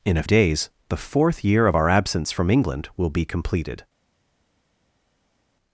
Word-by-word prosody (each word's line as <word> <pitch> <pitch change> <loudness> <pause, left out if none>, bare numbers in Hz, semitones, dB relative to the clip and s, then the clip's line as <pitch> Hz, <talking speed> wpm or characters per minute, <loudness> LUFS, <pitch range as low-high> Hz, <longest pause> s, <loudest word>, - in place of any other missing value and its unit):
In 95 -6 0
a 80 - -1
days 95 -8 +2 0.2
the - - -3
fourth 155 +3 -1
year 110 +3 +3
of 90 -6 +2
our 80 +1 +3
absence 95 -4 +1
from 90 +1 -1
England 90 - 0
will 90 -3 -1
be 80 +2 -3
completed. 85 -2 -6
90 Hz, 145 wpm, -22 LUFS, 80-105 Hz, 0.2 s, year